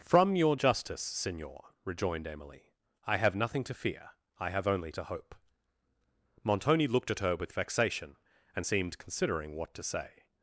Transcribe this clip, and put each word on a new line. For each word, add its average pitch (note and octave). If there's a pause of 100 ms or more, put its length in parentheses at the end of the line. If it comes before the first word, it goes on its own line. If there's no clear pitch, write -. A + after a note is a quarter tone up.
"From F#3+
your D#3+
justice, C3
Signor," D2+ (100)
rejoined F2
Emily, D2 (340)
"I G#2
have G2
nothing A#2
to -
fear, - (260)
I F2+
have F#2+
only F2+
to F2
hope." - (1080)
Montoni C#3
looked A#2+
at G#2+
her F2+
with E2
vexation, F#2+ (400)
and F2+
seemed F#2
considering D#2+
what D#2+
to -
say. - (180)